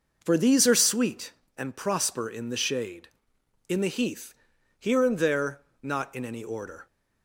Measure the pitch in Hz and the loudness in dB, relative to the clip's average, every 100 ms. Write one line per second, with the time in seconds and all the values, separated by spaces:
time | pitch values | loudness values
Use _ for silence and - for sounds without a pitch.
0 | _ _ - 165 226 269 247 233 - 220 | _ _ 0 4 6 6 6 6 4 2
1 | 226 - - _ _ - 135 - 202 185 | -2 -2 -16 _ _ -10 -10 -6 -4 -2
2 | - - 113 113 120 120 - 131 107 87 | -2 -4 -6 -6 -6 -4 -2 -2 -4 -10
3 | - _ _ _ _ _ - 180 196 208 | -20 _ _ _ _ _ -4 -2 0 0
4 | 220 - - _ _ _ _ _ 196 254 | -2 -4 -16 _ _ _ _ _ 0 2
5 | 254 196 160 143 143 139 _ _ 139 139 | 2 2 2 2 -2 -6 _ _ -6 -4
6 | 135 127 123 117 110 113 98 82 - _ | -4 -8 -8 -8 -8 -8 -8 -14 -20 _
7 | _ _ | _ _